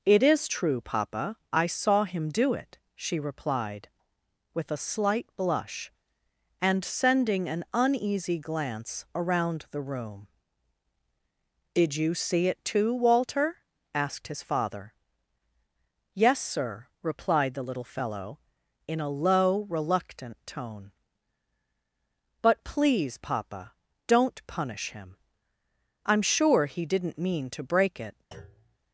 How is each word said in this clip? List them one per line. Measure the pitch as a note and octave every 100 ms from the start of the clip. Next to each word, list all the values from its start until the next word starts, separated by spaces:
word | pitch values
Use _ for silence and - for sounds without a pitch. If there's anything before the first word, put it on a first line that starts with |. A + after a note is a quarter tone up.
"It | - G#3
is | C4+ D#4 -
true, | - E3 B2+
papa, | - A2+ G#2 G#2+ D#3+ A3 _
I | D#3+ E3+
saw | - - G3+
him | G#3 F3 D#3
do | F3 C4+
it," | F3 - - _
she | - - E3
replied, | D3 - D3+ C3 G#2+ G#2 - _ _ _ _ _ _
with | E3 D3+
a | D3 -
slight | - G3+ A3 -
blush, | - F3+ C#3 G2+ - - _ _ _ _ _ _ _
and | F#3+ F#3+
sending | - - B3+ C4 A3+ F#3+ F3
an | E3 -
uneasy | A#3 C4 C#4 G#3 G3 F3 E3+
glance | D3 D#3+ C#3 A2 A2+ - -
around | E3 F3 F3 E3+ D#3+ -
the | D3
room. | C#3 C3+ A2 G2+ G#2 _ _ _ _ _ _ _ _ _ _ _ _ _ _
"Did | - E3
you | C#3+ D#3
see | E3+ - E3+ F3+
it, | -
too, | - G#3 A3
Walter?" | B3 A#3+ A#3+ B3+ C#4 D4+ F4 _ _ _
asked | C#3+ C#3+ - -
his | D3
father. | - C#3 G#2+ G#2 G2+ _ _ _ _ _ _ _ _ _ _ _ _
"Yes, | F#3+ A3+ C4+
sir," | - - B2 G#2 - _
replied | E3 D3+ - D#3+ C3+
the | C3+
little | B2+ B2+
fellow, | A#2+ - A#2+ G#2 F#2+ D3+ _ _ _ _ -
in | D#3+
a | D3
low, | C#3+ F3 F#3+ F#3 G3
reluctant | G3+ E3 D#3 F3+ - - B2 A2+ -
tone; | - A#2+ G#2+ F#2+ _ _ _ _ _ _ _ _ _ _ _ _ _ _ _
"but | A3+ -
please, | - - D4 A#3+ C3+ -
papa, | - B2 - G2 G#2 _ _ _ -
don't | A#3+ B3+ - -
punish | - C3+ G#2+ -
him. | G#2+ F#2 F#2 _ _ _ _ _ _ _ _ -
I'm | G#3+
sure | G3 - D#4 A3+
he | C#3+ - D#3+
didn't | F#3+ F3 -
mean | F3+ E3+ C3
to | -
break | C3 F3 G3 -
it." | A2 _ _ - - _ _ _ _